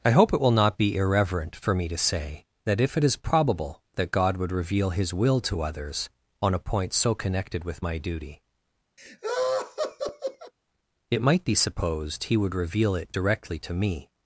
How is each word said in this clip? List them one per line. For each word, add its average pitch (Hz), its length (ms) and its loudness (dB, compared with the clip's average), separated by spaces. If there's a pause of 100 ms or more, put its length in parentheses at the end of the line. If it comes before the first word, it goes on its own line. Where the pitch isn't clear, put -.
I 117 80 4
hope 147 220 6
it 165 80 0
will 120 160 6
not 107 220 4
be 104 160 2
irreverent 95 600 2
for - 200 0
me 90 120 0
to 82 100 -4
say 76 480 -2 (200)
that 104 160 0
if 139 160 0
it 151 60 4
is 139 140 2
probable 104 680 0 (140)
that 90 120 -2
God 92 260 2
would 92 160 -2
reveal 92 380 0
his 87 240 -2
will 123 280 2
to 90 200 -4
others 73 480 -6 (320)
on 98 140 2
a 87 40 -2
point 95 340 -2
so 117 200 0
connected 95 500 -4
with 85 200 -8
my 82 160 -4
duty, 78 440 -8 (2750)
it 117 140 0
might 165 200 4
be 107 120 0
supposed 80 680 -2
he 117 120 0
would 98 180 0
reveal 92 420 0
it - 180 -8
directly 95 480 -2
to - 160 -6
me... 92 340 -2 (160)